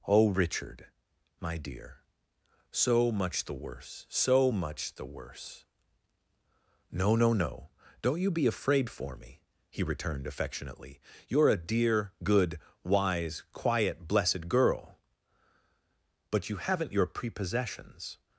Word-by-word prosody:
"Oh, 105 +2 +7
Richard, 90 -4 -2 0.5
my 85 0 -4
dear, 70 -5 -12 0.7
so 120 -1 +4
much 95 -5 -1
the - - -7
worse, - - -11
so 130 0 +4
much 85 -9 -4
the - - -10
worse!" - - -13 1.2
"No, 100 +6 +2
no, 115 0 +5
no, 90 -6 -2 0.3
don't 130 +9 0
you 195 +1 +2
be 165 -6 +1
afraid 135 +1 +2
for 70 - -8
me," - - -20 0.3
he - - -3
returned 70 -5 -4
affectionately. 70 +2 -7 0.3
"You're 150 +6 +5
a 105 - +4
dear, 110 +2 +1
good, 90 -6 +3 0.2
wise, 90 -4 0
quiet, 80 -1 0
blessed 90 -4 +2
girl; 125 +7 +2 1.3
but 105 -2 -1
you 105 - -4
haven't 165 - -2
your 100 -3 +4
prepossessions. 110 +4 -6
100 Hz, 120 wpm, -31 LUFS, 85-120 Hz, 1.3 s, Oh